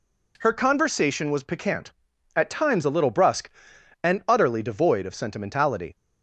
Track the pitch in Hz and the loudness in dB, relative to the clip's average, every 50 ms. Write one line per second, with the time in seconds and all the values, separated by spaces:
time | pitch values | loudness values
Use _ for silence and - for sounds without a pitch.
0 | _ _ _ _ _ _ _ _ - 226 226 - 247 262 285 277 320 294 - - | _ _ _ _ _ _ _ _ 0 0 0 2 2 2 2 2 0 -2 0 0
1 | 170 143 135 - 160 147 147 139 131 - 175 - - 208 170 - - - _ _ | 0 0 0 -2 -2 -2 -2 -4 -4 -6 -8 -6 -4 -6 -6 -6 -8 -14 _ _
2 | _ _ _ _ _ _ _ 165 151 - - - 311 294 247 180 143 147 135 170 | _ _ _ _ _ _ _ 0 0 0 -2 -2 0 2 2 2 0 0 0 2
3 | 151 127 104 - 190 143 113 - - - _ - - - - - _ _ _ _ | 0 2 4 4 4 4 4 0 -10 -12 _ -20 -20 -20 -20 -20 _ _ _ _
4 | - 170 185 202 - - 240 226 180 127 117 113 113 120 107 98 160 175 127 98 | -2 0 0 0 2 2 4 4 4 2 2 -2 -4 -6 -2 0 2 2 2 0
5 | 92 95 - - 127 110 - 107 101 98 - 139 147 147 120 90 85 76 - _ | -2 -8 -8 -8 -8 -8 -6 -8 -8 -6 -2 0 0 0 0 -4 -8 -12 -14 _
6 | _ _ _ _ | _ _ _ _